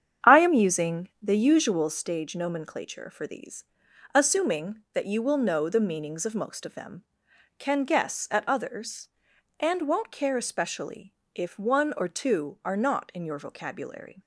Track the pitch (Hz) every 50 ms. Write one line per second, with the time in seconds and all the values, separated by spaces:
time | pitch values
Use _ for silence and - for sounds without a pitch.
0 | _ _ _ _ - 240 262 311 349 359 330 233 208 185 175 - 170 170 165 165
1 | 180 - _ _ 214 202 202 214 226 277 311 320 311 - 190 165 151 156 - -
2 | - - 170 160 156 151 - 175 175 175 170 160 156 - - - - - - -
3 | - - - - 151 - - - - - - - - _ _ _ _ _ _ -
4 | - - _ 269 285 - - 392 381 254 165 147 156 196 220 - _ _ _ 185
5 | - 196 208 226 226 277 294 285 247 196 165 151 151 165 196 226 214 185 160 156
6 | 151 147 156 160 - 220 220 208 143 - - - - - _ - - - - 180
7 | _ _ _ _ _ _ _ _ _ _ _ _ - 277 285 285 269 269 330 269
8 | - - - - - - - 214 - - 277 247 - - - 202 226 233 - -
9 | - _ _ _ _ _ _ _ _ _ _ _ 294 320 359 359 320 277 320 403
10 | 453 - - - 294 269 269 240 233 - - - 180 - - - 147 - - -
11 | - 196 _ _ _ _ _ - 175 175 - - 196 226 262 277 302 302 - -
12 | 185 175 _ - - 277 220 165 147 143 - _ - 180 196 202 233 285 240 147
13 | - - - 180 170 156 147 143 - - _ - 170 143 110 92 - - - -
14 | - - - 196 _